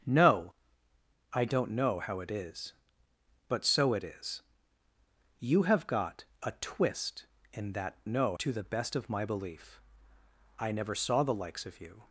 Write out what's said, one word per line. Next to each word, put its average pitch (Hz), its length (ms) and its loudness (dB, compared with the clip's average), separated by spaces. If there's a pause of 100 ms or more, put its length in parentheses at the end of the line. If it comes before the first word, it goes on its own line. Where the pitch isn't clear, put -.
'No, 127 480 6 (760)
I 123 140 2
don't 127 260 0
know 113 280 0
how 95 200 -4
it 90 120 -8
is, 92 420 -8 (760)
but 117 160 0
so 139 300 6
it 95 100 0
is. - 380 -10 (960)
You 147 240 2
have 175 240 2
got 98 380 -2 (160)
a 113 120 -4
twist - 720 -4 (260)
in 101 200 -6
that 95 340 -6
know, 113 320 0
to 139 140 -4
the 110 100 -6
best - 320 -6
of 127 140 -4
my 107 160 -2
belief. 98 560 -8 (760)
I 110 120 -2
never 107 240 -2
saw 127 280 2
the 135 120 2
likes 90 300 -8
of - 140 -12
you. 85 320 -16